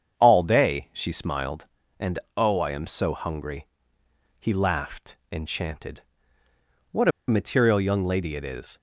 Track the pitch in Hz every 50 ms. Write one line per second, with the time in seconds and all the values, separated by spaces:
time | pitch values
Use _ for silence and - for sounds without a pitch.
0 | _ _ _ _ - 123 110 90 87 82 110 135 139 90 71 69 65 _ _ -
1 | - 87 80 - - 87 71 69 67 67 73 78 - _ _ _ _ _ _ _
2 | - 92 87 - - _ _ - 113 107 101 90 80 73 71 71 78 - - -
3 | - 82 76 - - 85 80 76 71 73 71 69 - _ _ _ _ _ _ _
4 | _ _ _ _ _ _ _ _ - 117 101 95 98 92 85 73 71 - - -
5 | _ - - _ _ _ 87 82 78 - - - 92 80 78 - - - 71 -
6 | _ _ _ _ _ _ _ _ _ _ _ _ _ _ _ _ _ _ - 196
7 | 240 185 - _ _ - 113 104 - - - 135 120 117 107 101 98 95 101 101
8 | 92 90 92 95 87 80 73 73 69 67 65 62 - - - _